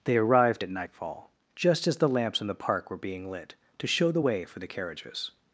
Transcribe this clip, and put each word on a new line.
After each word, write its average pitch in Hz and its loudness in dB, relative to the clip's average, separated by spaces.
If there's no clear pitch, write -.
They 123 4
arrived 117 6
at 92 -6
nightfall, 87 -10
just 175 2
as 156 0
the 156 2
lamps 120 0
in 107 -6
the 101 -4
park - -2
were 92 -8
being 92 -8
lit 92 -10
to 135 -6
show 170 2
the 165 2
way 113 0
for - -16
the - -10
carriages. - -10